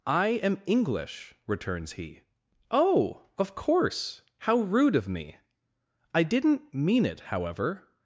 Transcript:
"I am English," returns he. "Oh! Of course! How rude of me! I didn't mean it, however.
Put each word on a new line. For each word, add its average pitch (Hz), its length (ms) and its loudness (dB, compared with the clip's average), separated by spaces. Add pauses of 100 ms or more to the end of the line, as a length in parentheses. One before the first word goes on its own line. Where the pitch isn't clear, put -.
"I 170 240 0 (120)
am 196 240 0
English," 165 680 -2 (100)
returns 90 480 -4
he. 78 280 -12 (500)
"Oh! 277 500 2 (160)
Of 196 180 -4
course! - 680 0 (160)
How 226 180 2
rude 226 380 2
of 101 120 0
me! 80 300 -8 (760)
I 165 100 4
didn't 262 500 0
mean 175 320 2
it, 85 140 -4 (120)
however. 98 560 -4 (180)